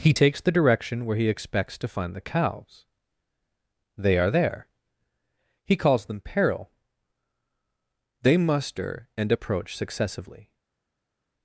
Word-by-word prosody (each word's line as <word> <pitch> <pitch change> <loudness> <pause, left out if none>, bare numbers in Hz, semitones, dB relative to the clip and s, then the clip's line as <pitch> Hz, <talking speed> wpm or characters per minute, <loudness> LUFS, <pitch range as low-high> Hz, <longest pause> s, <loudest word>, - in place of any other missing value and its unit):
He 155 -3 +6
takes 140 0 +5
the 180 - +1
direction 120 -6 +3
where 110 -1 -2
he 115 0 +1
expects 110 - -2
to - - -5
find 90 0 -6
the 100 - -10
cows. - - -4 1.1
They 100 -2 +3
are 90 0 +3
there. - - 0 1.0
He 195 - +4
calls 135 - +3
them; 105 -2 -9
peril - - -1 1.5
they 135 +7 +7
muster 145 -7 -2
and 105 +1 0
approach 115 - -1
successively. - - -7
120 Hz, 120 wpm, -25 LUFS, 105-145 Hz, 1.5 s, they